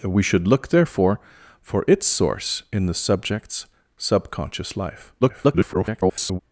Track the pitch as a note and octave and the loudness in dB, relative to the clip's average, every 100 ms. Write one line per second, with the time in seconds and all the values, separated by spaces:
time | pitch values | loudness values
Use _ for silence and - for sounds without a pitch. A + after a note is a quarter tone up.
0 | G2+ G2 G2 F#2+ F2 C3+ - E3+ E3+ - | 0 0 2 2 2 0 4 2 2 2
1 | F#2 G#2 - - - _ - G2+ - G3 | 2 2 -8 -20 -20 _ -4 -2 2 2
2 | - - E2 G1+ - - _ G#2 F#2 E2+ | 2 0 0 0 -6 -8 _ -2 -2 -2
3 | - F#2+ - G#2 - - - _ _ _ | 0 -2 -2 -6 -6 -14 -14 _ _ _
4 | - G2+ - - D2 - - - F#2 - | 0 0 0 -10 -8 -8 -8 -8 -8 -10
5 | - _ B2+ - C#3 E3 - - A#2+ A2+ | -20 _ 0 2 2 2 0 -2 -4 0
6 | - - - F#2 _ | -2 -2 -6 -6 _